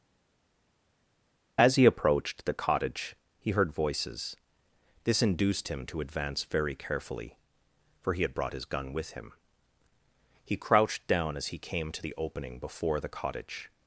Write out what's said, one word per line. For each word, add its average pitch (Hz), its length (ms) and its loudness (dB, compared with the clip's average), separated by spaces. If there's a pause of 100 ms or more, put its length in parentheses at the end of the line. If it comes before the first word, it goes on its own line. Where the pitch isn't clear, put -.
(1600)
As 131 160 8
he 131 80 8
approached - 600 4
the 73 80 0
cottage - 640 -4 (200)
he 110 140 -2
heard 90 220 2
voices; - 640 -4 (680)
this 117 180 2
induced 98 460 2
him 67 200 -6
to 76 120 -6
advance 73 460 -4
very 76 280 0
carefully, 62 640 -8 (640)
for 92 140 -2
he 87 80 -2
had 73 120 0
brought 67 200 -2
his 67 100 -8
gun 67 300 -6
with 78 160 -4
him. 55 240 -14 (1120)
He 104 100 -2
crouched - 500 2
down 82 300 2
as 73 120 -6
he 82 100 -8
came 80 340 -4
to - 100 -10
the 80 160 -6
opening 69 440 -6
before 73 400 -2
the - 80 -6
cottage. - 640 -8 (160)